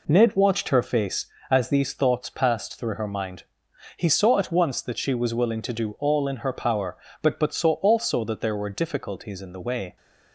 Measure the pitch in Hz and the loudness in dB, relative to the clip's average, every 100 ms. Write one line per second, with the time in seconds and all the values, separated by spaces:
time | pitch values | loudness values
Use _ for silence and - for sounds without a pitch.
0 | - 160 226 196 196 185 - 131 - 120 | 4 6 6 6 2 2 2 2 2 0
1 | 101 - - _ - 131 120 139 139 - | 0 -4 -10 _ 0 2 4 0 0 0
2 | 131 123 - - 127 113 - - 117 104 | 2 2 -4 0 0 0 -4 -6 -4 -2
3 | 107 101 95 92 - _ _ _ - - | -4 -4 -6 -10 -18 _ _ _ -20 -4
4 | 165 - 220 240 - 170 160 - - 120 | -2 2 4 2 2 0 0 -2 -6 -4
5 | - 123 120 117 120 113 107 113 110 104 | -2 0 0 0 0 -2 -4 -4 -4 -2
6 | 147 151 139 127 135 127 120 110 92 - | -2 0 -2 -4 -6 -2 -2 -2 -4 -8
7 | - - - - 151 - 165 156 151 190 | -20 -2 -2 0 -4 0 0 2 2 2
8 | - 131 110 110 113 104 101 98 165 139 | 0 -2 -2 -2 -2 -2 -6 -4 -4 -4
9 | - 98 - 95 92 92 107 127 90 _ | -6 -8 -8 -10 -10 -8 -4 -4 -6 _
10 | _ _ _ | _ _ _